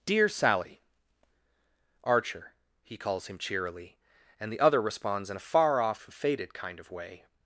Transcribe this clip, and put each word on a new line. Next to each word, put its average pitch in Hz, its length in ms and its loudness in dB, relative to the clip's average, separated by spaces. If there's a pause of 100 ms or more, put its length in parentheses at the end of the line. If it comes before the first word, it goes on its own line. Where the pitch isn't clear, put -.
"Dear 208 260 4
Sally 104 520 0 (1200)
Archer," - 520 0 (260)
he - 160 -14
calls 95 300 -4
him 95 100 -12
cheerily, 90 640 -6 (400)
and 107 120 -8
the 110 80 -8
other 147 220 6
responds 101 480 -4
in 98 80 -8
a - 80 -12
far 156 340 4
off, 110 220 0 (100)
faded 135 440 -4
kind 90 240 -10
of 85 100 -20
way. 90 360 -12 (200)